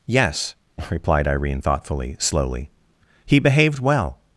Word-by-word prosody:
"Yes," - - +1 0.3
replied 80 -3 0
Irene 70 -1 -2
thoughtfully, 65 -1 -4
slowly, 65 +1 -2 0.6
"he 145 - +6
behaved 145 +1 +4
well." 135 - 0
75 Hz, 110 wpm, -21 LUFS, -, 0.6 s, he